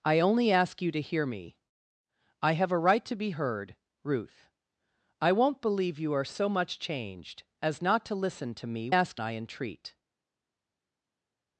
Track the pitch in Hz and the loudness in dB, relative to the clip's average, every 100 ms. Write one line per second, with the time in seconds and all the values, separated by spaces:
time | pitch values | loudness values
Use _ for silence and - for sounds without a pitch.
0 | 156 160 180 233 240 185 180 - 175 - | 4 4 4 4 4 4 2 -2 -2 -2
1 | 147 165 143 107 85 _ _ _ _ _ | -4 -2 -2 -4 -10 _ _ _ _ _
2 | _ _ _ _ 151 160 185 175 170 220 | _ _ _ _ 0 2 2 4 4 4
3 | - 208 208 156 135 107 101 - _ _ | 0 -4 -4 -2 -2 -4 -8 -14 _ _
4 | 147 131 95 _ _ _ _ _ _ _ | -2 -2 -2 _ _ _ _ _ _ _
5 | _ _ 165 196 269 277 226 202 185 147 | _ _ 2 4 4 2 -2 0 0 -2
6 | 156 139 135 - 202 196 175 - - 143 | 0 0 -2 -2 0 0 -2 -6 -6 -6
7 | 107 92 - - _ _ 156 147 180 226 | -6 -10 -16 -20 _ _ -4 0 0 0
8 | - 202 190 - 127 113 120 113 113 185 | 0 -4 -4 -4 -10 -8 -6 -6 2 2
9 | 180 - 113 113 113 - 120 - - _ | 2 -4 -6 -6 -10 -8 -8 -8 -18 _
10 | _ _ _ _ _ _ _ _ _ _ | _ _ _ _ _ _ _ _ _ _
11 | _ _ _ _ _ | _ _ _ _ _